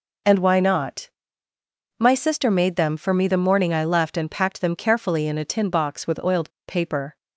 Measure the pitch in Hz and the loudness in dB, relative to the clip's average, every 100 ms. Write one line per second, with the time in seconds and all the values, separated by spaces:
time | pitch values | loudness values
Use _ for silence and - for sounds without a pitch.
0 | _ _ 208 202 185 185 190 175 135 - | _ _ 2 4 4 2 2 0 -4 -10
1 | - _ _ _ _ _ _ _ _ _ | -16 _ _ _ _ _ _ _ _ _
2 | 240 262 320 302 240 185 185 175 156 156 | 2 2 0 0 0 2 2 0 -2 -2
3 | - 185 185 185 185 196 175 160 160 170 | -2 0 2 2 2 2 2 0 0 0
4 | 160 - 160 - 190 - 170 170 - 226 | 0 -4 -6 -2 -4 -2 -4 -2 0 0
5 | - 160 151 151 151 - 208 165 151 - | 0 -2 -2 -4 -4 -2 0 0 -2 -6
6 | - 156 180 185 156 _ - 180 170 143 | -6 -2 0 -2 -4 _ -6 -4 -2 -4
7 | 139 _ _ | -6 _ _